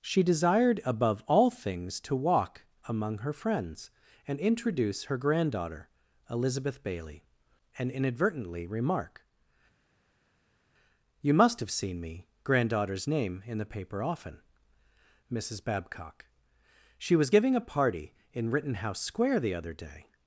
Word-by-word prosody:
She 190 - +3
desired 180 +7 +4
above 110 -4 +1
all 235 +5 +7
things 95 - -6
to 140 - -2
walk 160 +7 +1 0.2
among 110 -2 -3
her 145 +6 -4
friends, 145 - -4 0.4
and 140 0 -4
introduce 210 - 0
her 135 -1 -3
granddaughter, 140 - -1 0.4
Elizabeth 130 +3 -2
Bailey, 85 - -8 0.5
and 125 -1 -3
inadvertently 130 - -1
remark: 110 +6 -3 2.0
"You 145 0 +4
must 235 +6 +6
have - - -5
seen 90 -3 -2
me 85 +2 -12 0.2
granddaughter's 115 -4 +1
name 105 -12 -1
in 115 -2 -6
the 105 - -5
paper 105 -4 -8
often, - - -6 0.9
Missus 110 -3 -5
Babcock. - - -7 0.7
She 175 - +3
was 150 -5 +4
giving 245 - +6
a - - +2
party 130 - -1 0.2
in 115 -1 -3
Rittenhouse 115 -9 -2
Square 235 -1 +2
the 95 - -1
other 85 -1 -7
day." 75 -2 -16
125 Hz, 125 wpm, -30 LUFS, 100-155 Hz, 2.0 s, all